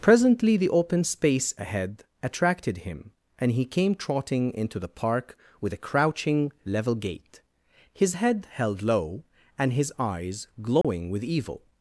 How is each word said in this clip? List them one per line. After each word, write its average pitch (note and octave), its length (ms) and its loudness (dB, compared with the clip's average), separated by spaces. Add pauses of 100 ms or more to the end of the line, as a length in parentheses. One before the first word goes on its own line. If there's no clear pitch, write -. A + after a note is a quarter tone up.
Presently A#3 560 6
the F#3 120 2
open F3 340 2
space C3+ 560 0
ahead G2 460 -6 (180)
attracted D3+ 540 -2
him F2 340 -12 (260)
and B2 140 0
he B2 140 0
came F#3+ 280 0
trotting C3 600 -2
into G#2+ 240 -4
the F2 80 -6
park A#2 500 -4 (220)
with G2+ 140 -4
a - 100 -12
crouching, D3 720 0 (120)
level A2 300 0
gait, G2+ 460 -10 (520)
his F#3 220 2
head G#3+ 380 0
held G#2 320 -2
low G2+ 400 0 (340)
and C3+ 160 0
his C#3 260 0
eyes F#2+ 500 -6 (120)
glowing G#2+ 480 0
with G2+ 140 -4
evil. C3+ 400 -6 (180)